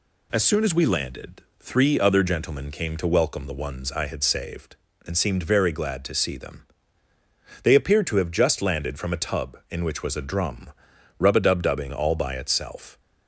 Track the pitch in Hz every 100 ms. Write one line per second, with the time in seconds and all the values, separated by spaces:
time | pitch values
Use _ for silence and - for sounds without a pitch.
0 | _ _ _ 110 - 208 220 165 147 85
1 | 65 62 - - _ _ - 127 143 147
2 | 101 98 90 85 78 69 71 - 82 80
3 | 85 85 80 73 69 67 71 65 65 78
4 | 71 73 - 64 - - - - _ _
5 | - 85 104 95 80 104 90 78 73 65
6 | 67 69 - 67 50 - _ _ _ _
7 | _ _ _ _ _ - 120 131 127 214
8 | 190 101 87 90 123 - 98 80 71 71
9 | 87 87 - 87 65 - _ 85 85 73
10 | 73 71 67 95 82 60 64 - _ _
11 | _ _ 95 104 95 90 82 71 69 67
12 | 76 80 67 65 64 - 64 - - -
13 | _ _